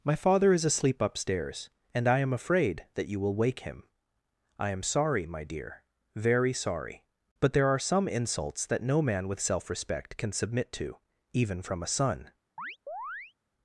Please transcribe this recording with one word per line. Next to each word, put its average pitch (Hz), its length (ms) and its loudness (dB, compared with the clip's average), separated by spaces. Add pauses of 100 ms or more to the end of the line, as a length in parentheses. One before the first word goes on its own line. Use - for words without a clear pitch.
My 147 120 2
father 190 360 4
is 165 140 4
asleep 143 340 2
upstairs, 90 680 -2 (240)
and 120 140 2
I 127 120 6
am 135 140 2
afraid 127 520 0 (100)
that 90 120 -2
you 101 120 -4
will 101 160 0
wake 117 240 2
him." - 240 -10 (760)
"I 101 140 -2
am 95 100 -4
sorry, 139 460 0
my 80 160 -8
dear, 73 400 -10 (320)
very 120 380 2
sorry, 82 520 -4 (340)
but 139 140 4
there 139 140 6
are 135 120 4
some 190 280 2
insults 104 580 -2
that - 160 -2
no 139 220 2
man 98 240 0
with 95 120 -4
self - 300 -2
respect - 480 -6
can 107 140 -4
submit 117 400 -2
to, - 260 -6 (360)
even 98 280 0
from 90 220 -6
a - 100 -4
son." 98 380 -2 (1300)